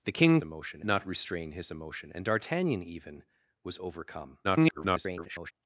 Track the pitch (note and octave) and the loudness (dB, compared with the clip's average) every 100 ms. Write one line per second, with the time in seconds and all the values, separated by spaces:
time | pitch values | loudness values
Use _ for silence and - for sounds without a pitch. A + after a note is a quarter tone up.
0 | - - E3 E3 D#2+ D#2+ - D2+ G#2 G2 | -4 6 8 8 4 -10 -12 -6 2 2
1 | F#2+ F2+ - F2 D#2+ D#2+ E2+ D#2+ D#2+ - | 2 -6 -4 -4 -4 -8 -8 -10 -10 -10
2 | D2+ F2 F#2+ A2 - E3+ F3+ G#2 E2+ E2 | -10 -6 0 0 0 0 0 0 -4 -12
3 | - D2 _ _ _ _ F#2 F2 F#2 E2+ | -12 -18 _ _ _ _ -10 -8 -8 -8
4 | D#2+ E2 C2+ C#2 G2 F#2+ D#3+ - F#2 F#2 | -10 -10 -12 -4 2 6 6 4 0 2
5 | G2 F2+ E2+ F2 E2 _ | 0 -6 -8 -10 -12 _